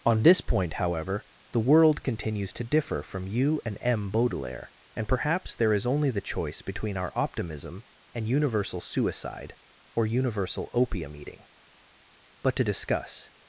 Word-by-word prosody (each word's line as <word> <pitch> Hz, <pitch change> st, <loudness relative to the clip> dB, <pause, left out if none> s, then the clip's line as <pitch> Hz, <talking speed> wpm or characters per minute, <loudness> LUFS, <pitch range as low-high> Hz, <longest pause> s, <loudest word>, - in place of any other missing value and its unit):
On 110 Hz, -1 st, +4 dB
this 180 Hz, +2 st, +9 dB
point, 90 Hz, -4 st, 0 dB
however, 90 Hz, +2 st, -2 dB, 0.3 s
the 120 Hz, -, +2 dB
world 155 Hz, +6 st, +6 dB
continues 110 Hz, -5 st, -3 dB
to 120 Hz, -, -4 dB
differ 150 Hz, +6 st, 0 dB
from 95 Hz, 0 st, -7 dB
you 135 Hz, +9 st, +1 dB
and 110 Hz, -4 st, -5 dB
M. 110 Hz, -5 st, 0 dB
Baudelaire, 115 Hz, +4 st, -1 dB, 0.2 s
and 110 Hz, -, -3 dB
perhaps 150 Hz, +9 st, 0 dB
there 110 Hz, -2 st, +3 dB
is 105 Hz, +1 st, +1 dB
only 140 Hz, +3 st, +2 dB
the 105 Hz, -6 st, -2 dB
choice -, -, -4 dB
between 105 Hz, -3 st, -4 dB
our 90 Hz, -2 st, -3 dB
optimism 85 Hz, +5 st, -4 dB, 0.3 s
and 115 Hz, -2 st, -4 dB
universal 125 Hz, -5 st, +1 dB
suicide -, -, -2 dB, 0.4 s
or 115 Hz, -1 st, +2 dB
universal 110 Hz, -5 st, -1 dB
opium 100 Hz, -, 0 dB
eating. 75 Hz, 0 st, -13 dB, 1.0 s
But -, -, +1 dB
to -, -, +3 dB
discuss -, -, -1 dB
110 Hz, 150 wpm, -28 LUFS, 95-125 Hz, 1.0 s, this